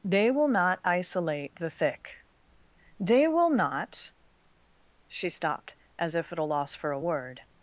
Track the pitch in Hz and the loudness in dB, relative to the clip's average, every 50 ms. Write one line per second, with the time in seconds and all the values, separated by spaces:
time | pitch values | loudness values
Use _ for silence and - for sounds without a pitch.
0 | - 190 190 196 208 240 262 285 302 294 240 196 175 185 185 185 - 180 175 180 | -2 2 2 2 4 2 4 2 2 2 4 2 2 2 0 0 0 0 0 0
1 | 185 - - 185 170 160 151 147 143 - _ - 170 160 - - 165 139 - - | 0 -2 -2 -2 -2 -2 -2 -4 -6 -10 _ -8 -8 -8 -2 0 0 0 0 -2
2 | - - - - - _ _ _ _ _ _ _ - _ _ _ _ - - - | -16 -18 -18 -20 -20 _ _ _ _ _ _ _ -20 _ _ _ _ -20 -10 -6
3 | 202 170 233 262 302 320 311 339 339 339 302 220 165 139 135 143 196 - - - | 2 4 6 6 6 6 4 4 4 4 4 2 2 2 0 -4 -6 -6 -6 -8
4 | - - _ _ _ _ _ _ _ _ _ _ _ _ _ _ _ _ _ _ | -8 -10 _ _ _ _ _ _ _ _ _ _ _ _ _ _ _ _ _ _
5 | _ _ - - - 175 - - - 156 139 - _ - - _ _ _ _ - | _ _ -10 -6 -4 -4 -4 -2 -2 -2 -4 -4 _ -18 -20 _ _ _ _ -4
6 | 170 165 151 170 160 - 175 165 156 151 151 143 143 143 - - - 151 143 139 | -4 -2 -2 -2 -4 -2 -4 -4 -2 0 0 -2 -2 -2 -6 -4 -4 -4 -4 -2
7 | 156 175 165 143 127 127 127 - - _ _ _ | -2 -2 -2 -4 -6 -8 -14 -16 -20 _ _ _